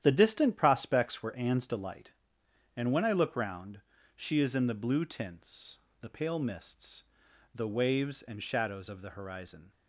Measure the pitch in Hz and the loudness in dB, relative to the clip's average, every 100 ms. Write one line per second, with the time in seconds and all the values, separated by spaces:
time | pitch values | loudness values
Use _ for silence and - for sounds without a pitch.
0 | 147 139 220 - 285 - 151 131 - 127 | 6 8 6 6 2 6 4 4 4 2
1 | 117 - 113 120 123 127 - 110 95 82 | 2 -4 -8 -2 0 0 0 -4 -4 -10
2 | - _ _ _ _ _ _ - 123 143 | -18 _ _ _ _ _ _ -4 0 2
3 | 226 196 156 127 104 90 95 101 _ _ | 2 2 2 0 -4 -6 -12 -16 _ _
4 | _ - - 151 139 127 123 107 117 143 | _ -14 -2 0 2 2 0 0 0 0
5 | 165 - 101 85 - - - - _ _ | -2 -6 -8 -10 -16 -16 -14 -18 _ _
6 | 113 - 160 165 127 90 - - - - | -16 -6 -4 -2 -4 -6 -12 -14 -12 -14
7 | _ _ _ _ _ - 110 110 127 135 | _ _ _ _ _ -6 -4 0 2 2
8 | 139 139 - 104 - 123 110 98 92 98 | -2 -8 -10 -10 -2 -2 0 -4 -10 -12
9 | 95 101 98 92 90 82 87 _ | -12 -12 -10 -10 -12 -16 -20 _